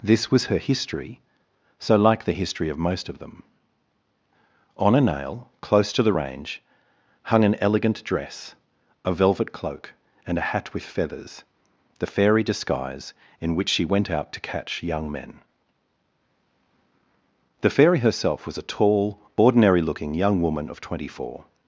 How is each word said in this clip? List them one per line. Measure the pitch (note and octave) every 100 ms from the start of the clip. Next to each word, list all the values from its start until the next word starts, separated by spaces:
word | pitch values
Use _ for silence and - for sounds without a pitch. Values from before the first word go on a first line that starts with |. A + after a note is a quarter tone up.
This | G2+ A2 -
was | C3 -
her | F2+
history, | - C3+ - D2 C#2 - _ _ _ _ _ _
so | -
like | G#2+ G#2+ A2
the | - E2+
history | F2+ - D#2+
of | D2
most | E2+ F2+ -
of | C#2+
them. | - - _ _ _ _ _ _ _ _ _ _ _ _ _ -
On | G2 B2+
a |
nail, | A#2+ C#2+ C#2 A2 - _
close | - G#2 G#2
to | -
the | A2
range, | F2 C#2 C2+ D2 - _ _ _ _ _ _
hung | - A2+
an | G#2+ -
elegant | G2+ G#2+ A2+ G#2+
dress, | - E2+ C#2+ - - - _ _ _ _ -
a |
velvet | E2+ F#2+ F#2 -
cloak, | - D#2+ C#2+ - _ _ _ -
and | E2+
a | -
hat | G#2 -
with | -
feathers | - - D#2+ C#2+ C2 - _ _ _ _ _ _
the | -
fairy | - G2+ A2
disguise | A2 G2+ - C2+ C2 C2+ - _ _ _
in | E2
which | E2 G2
she | -
went | E2+ G2 G2+
out | D#2+ -
to | -
catch | - E2 - -
young | E2+ D#2+ D#2
men. | C#2+ B1+ - _ _ _ _ _ _ _ _ _ _ _ _ _ _ _ _ _ _ _ _ _ _
The | G#2+
fairy | - D#3+ E3+
herself | A2+ - F2 D2 -
was | D2+
a |
tall, | - - G#2 G#2 G#2 G2+ _ -
ordinary | A2+ A#2+ G#2 F2+
looking | D#2+ D2 D2+ D#2
young | G2+ G2
woman | E2 D2+ D2+
of | -
twenty | - E2 C#2+
four. | - B1 A#1+ - _